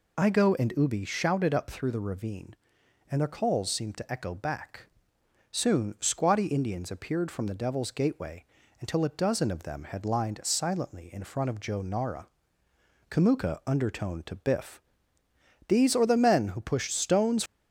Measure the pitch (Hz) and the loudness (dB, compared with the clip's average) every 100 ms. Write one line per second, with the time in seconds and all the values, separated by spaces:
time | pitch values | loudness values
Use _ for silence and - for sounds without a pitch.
0 | _ - 202 202 202 190 117 - 143 107 | _ 2 4 6 4 4 2 2 2 0
1 | 95 - 165 190 175 143 - - 131 113 | -4 -2 0 2 2 2 -2 -4 -2 -2
2 | 101 95 110 98 - - _ _ _ _ | -4 -4 -6 -8 -12 -20 _ _ _ _
3 | _ 143 147 - 226 135 98 - 110 - | _ -2 -2 0 0 0 0 -4 -6 -8
4 | - 127 92 90 151 143 - - - _ | -8 -6 -6 -6 -6 -6 -10 -18 -20 _
5 | _ _ _ _ _ - - 139 104 - | _ _ _ _ _ -2 2 2 2 -2
6 | - - 165 208 190 143 123 92 87 98 | -2 2 2 2 2 0 0 -4 -6 -10
7 | - 160 170 - 107 95 120 135 120 - | -4 -4 -2 -4 -4 -2 -4 -2 -4 0
8 | 139 - 78 82 _ _ _ _ 123 165 | -2 -2 -12 -12 _ _ _ _ -4 0
9 | 156 - 190 220 123 85 - 73 73 98 | 0 0 -2 2 0 -2 -6 -10 -8 -6
10 | 104 117 110 107 - - 160 185 139 87 | -2 0 -2 -4 -2 -2 0 -2 -6 -10
11 | 90 98 95 - 131 107 - 101 95 107 | -12 -12 -8 -4 -4 -4 -4 -4 -2 -2
12 | 127 73 - _ _ _ _ _ _ _ | -4 -6 -12 _ _ _ _ _ _ _
13 | _ - 190 262 90 80 - 139 120 - | _ 4 4 4 0 -2 0 0 0 -2
14 | 101 85 - 92 - 127 - - _ _ | -4 -4 -8 -4 0 0 -2 -20 _ _
15 | _ _ _ _ _ _ - 220 262 254 | _ _ _ _ _ _ 2 4 4 4
16 | 226 240 240 175 101 92 - 135 - - | 4 6 6 4 2 -4 -2 -2 -2 -4
17 | - 190 220 233 - _ _ | 2 4 4 0 -4 _ _